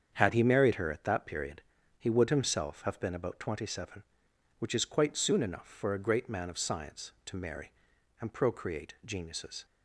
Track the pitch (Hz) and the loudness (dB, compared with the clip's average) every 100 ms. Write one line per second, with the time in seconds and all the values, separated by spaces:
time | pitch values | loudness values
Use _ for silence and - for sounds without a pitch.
0 | _ - 101 113 117 131 131 104 82 76 | _ 4 4 6 6 6 6 4 -4 -4
1 | - 107 - 78 71 - _ _ _ _ | -2 -2 -2 -8 -8 -10 _ _ _ _
2 | 120 117 117 147 123 101 73 - 101 - | 2 4 6 4 2 -2 -2 -4 -6 -2
3 | 98 90 90 - - 107 110 - 85 101 | -4 -4 -6 -6 -6 -4 -6 -8 -10 -14
4 | _ _ _ _ _ _ 113 120 - - | _ _ _ _ _ _ -2 -2 0 2
5 | 151 - - 202 104 - - - 104 98 | 2 2 2 2 2 -4 -14 -6 -2 -2
6 | 101 113 - 98 87 85 - 90 71 - | 0 0 0 -6 -6 -6 -4 -4 -6 -12
7 | - _ - 95 87 71 71 _ _ _ | -16 _ -10 -8 -6 -8 -12 _ _ _
8 | _ _ 110 - 127 113 98 76 76 - | _ _ -10 0 0 0 -6 -6 -8 -16
9 | 104 101 82 82 - - - _ | -8 -8 -8 -10 -10 -14 -16 _